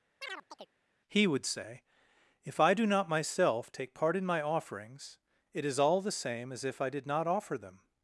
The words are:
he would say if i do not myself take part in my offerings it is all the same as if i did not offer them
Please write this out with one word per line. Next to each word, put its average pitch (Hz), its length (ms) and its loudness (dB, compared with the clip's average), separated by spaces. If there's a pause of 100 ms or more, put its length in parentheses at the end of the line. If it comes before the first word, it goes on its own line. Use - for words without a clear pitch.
(1080)
he 208 180 4
would 139 200 2
say 110 360 -8 (600)
if - 180 -6
i 170 140 8
do 220 120 2
not 196 220 2
myself 156 640 0
take - 240 -10
part 165 220 0
in 190 100 -2
my 170 160 0
offerings 135 760 -6 (340)
it 151 120 -4
is 135 140 0
all 156 220 6
the 190 120 -4
same 123 400 -6
as 123 120 -10
if 131 160 -4
i 135 100 0
did 135 160 -8
not 156 200 -2
offer 175 300 -2
them 98 280 -14 (180)